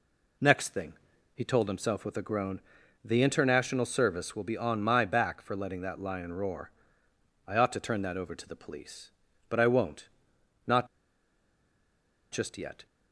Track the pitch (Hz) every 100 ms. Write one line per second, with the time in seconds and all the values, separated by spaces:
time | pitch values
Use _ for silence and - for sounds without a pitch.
0 | _ _ _ _ 143 139 - - 80 -
1 | _ _ _ - 120 127 101 95 - 101
2 | 107 107 98 107 95 95 _ - _ _
3 | 107 117 139 147 131 127 120 131 120 -
4 | 117 87 - 107 101 107 117 110 104 120
5 | 101 117 98 - - 101 95 90 92 80
6 | 95 92 87 87 98 82 - _ _ _
7 | _ _ _ _ - 104 120 107 - 107
8 | 95 87 85 82 - 82 - 76 - -
9 | - _ _ _ _ 113 117 123 87 73
10 | - _ _ _ _ _ - 123 - _
11 | _ _ _ _ _ _ _ _ _ _
12 | _ _ _ - 101 - 73 - - _
13 | _